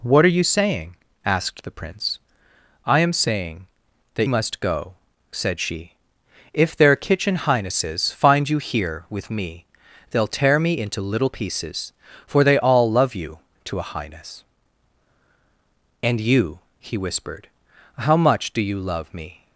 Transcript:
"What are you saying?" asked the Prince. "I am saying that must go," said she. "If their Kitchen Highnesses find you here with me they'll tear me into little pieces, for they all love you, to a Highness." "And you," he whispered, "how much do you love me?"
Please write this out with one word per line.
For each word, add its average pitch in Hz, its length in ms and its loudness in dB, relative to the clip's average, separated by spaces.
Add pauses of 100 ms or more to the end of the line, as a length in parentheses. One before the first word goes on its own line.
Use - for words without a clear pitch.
"What 139 220 6
are 180 100 4
you 180 80 2
saying?" 123 520 -2 (300)
asked 95 380 -2
the - 140 -14
Prince. - 400 -8 (720)
"I 135 140 4
am 170 120 0
saying 95 540 -4 (480)
that 113 120 2
must 113 320 -2
go," 87 340 -4 (380)
said - 280 -4
she. 82 360 -8 (580)
"If 160 220 2
their 143 200 6
Kitchen - 380 -2
Highnesses 98 800 -2
find 143 360 4
you 151 120 0
here 85 500 -4
with 104 220 -8
me 87 340 -6 (460)
they'll 113 160 0
tear 139 320 2
me 165 180 0
into 104 240 -6
little 110 300 -2
pieces, - 600 -8 (340)
for 143 160 4
they 139 160 4
all 123 320 4
love 123 240 2
you, 80 240 -8 (240)
to 95 160 -6
a - 100 -8
Highness." 78 540 -12 (1600)
"And 117 180 0
you," 110 380 2 (200)
he - 180 -8
whispered, 87 500 -6 (500)
"how 147 200 4
much 147 360 2
do 113 80 -2
you 101 180 -2
love 87 360 -6
me?" 80 300 -14 (100)